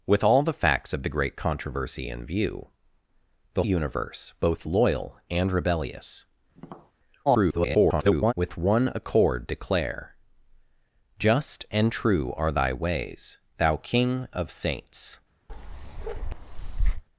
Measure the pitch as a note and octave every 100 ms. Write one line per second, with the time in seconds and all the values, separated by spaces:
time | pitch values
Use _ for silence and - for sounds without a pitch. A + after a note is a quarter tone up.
0 | - G2+ G#2+ C3 D3+ D3 D#2+ C2 - D2+
1 | C2+ C#2+ C#2 - F2 D2+ D#2 C#2 B1+ -
2 | B1 A#1 B1 F#2 F#2 G1+ - _ _ _
3 | _ _ _ _ _ - G2+ F2+ D2 B1
4 | G#1 - - _ E2+ E2 D#2+ F#2 A#2+ C#2
5 | - - _ F2 F#2+ F#2 E2+ E2+ C#2 -
6 | - - - _ _ - - - _ _
7 | _ _ C#3+ A#2 F#2 E2+ E2+ F#2 F2+ D2+
8 | G2+ D#2+ A2 G#2 F2 - F2+ A2+ B2+ -
9 | - A#2 F2+ B1 A1 D2 - F#2 C2 -
10 | - - _ _ _ - _ _ _ _
11 | _ _ G#2 B2+ - - - G#2+ A2+ -
12 | A2+ F2+ B1+ - D#2+ C#2+ C2 B1+ E2+ D#2+
13 | G#1+ - - - _ - E2 D2+ - A#2+
14 | B2 B2+ B2+ - E2 - E2+ B1+ _ -
15 | - - _ _ _ - - - - -
16 | - - - - - - - - - -
17 | -